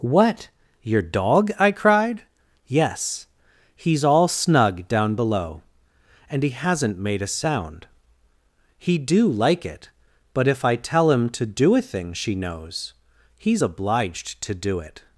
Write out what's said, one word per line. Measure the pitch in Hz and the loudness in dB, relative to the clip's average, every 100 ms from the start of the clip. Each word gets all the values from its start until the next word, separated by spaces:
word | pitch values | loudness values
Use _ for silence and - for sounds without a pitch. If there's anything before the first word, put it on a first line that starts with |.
"What! | 120 160 226 226 - _ _ _ | 2 4 4 0 -14 _ _ _
your | 110 110 | 0 0
dog?" | 80 101 95 156 208 - | 0 -2 2 2 2 0
I | 202 | 0
cried. | 202 214 208 226 233 _ _ _ _ _ | 2 2 4 0 -6 _ _ _ _ _
"Yes; | 135 143 - - - - _ _ _ _ | 0 0 -4 -10 -10 -16 _ _ _ _
he's | _ 165 151 | _ -2 2
all | 143 151 175 | 4 4 4
snug | - - 151 107 90 90 | 0 2 4 4 0 -2
down | 113 107 | 0 0
below, | 107 113 104 82 78 _ _ _ _ _ _ _ | 0 0 -2 -4 -12 _ _ _ _ _ _ _
and | 143 | -4
he | 143 | -4
hasn't | 123 170 170 120 92 | -2 -2 0 -2 -2
made | 101 101 | -4 -2
a | 98 | -4
sound. | - 160 139 80 80 - _ _ _ _ _ _ _ _ _ | -4 -2 -2 -6 -14 -20 _ _ _ _ _ _ _ _ _
He | - 175 | -2 -2
do | 131 185 226 | 2 2 2
like | 107 123 175 | 2 0 0
it, | 90 73 - _ _ _ _ | -4 -14 -20 _ _ _ _
but | 135 131 | 0 0
if | 131 | 2
I | 127 | 0
tell | 117 - 165 160 | -2 0 2 4
him | 127 117 | 4 0
to | - | -4
do | 113 101 147 | -8 2 4
a | 254 | 4
thing | - 98 87 | 0 -8 -8
she | 85 - | -8 -6
knows | 95 90 82 80 - - _ _ _ _ _ | -4 -6 -8 -12 -12 -12 _ _ _ _ _
he's | 220 220 | -2 0
obliged | 120 85 98 117 98 82 - - | -2 -2 -2 0 -2 -6 -14 -12
to | - | -8
do | 92 98 90 | -6 -4 -4
it." | 78 - _ | -6 -20 _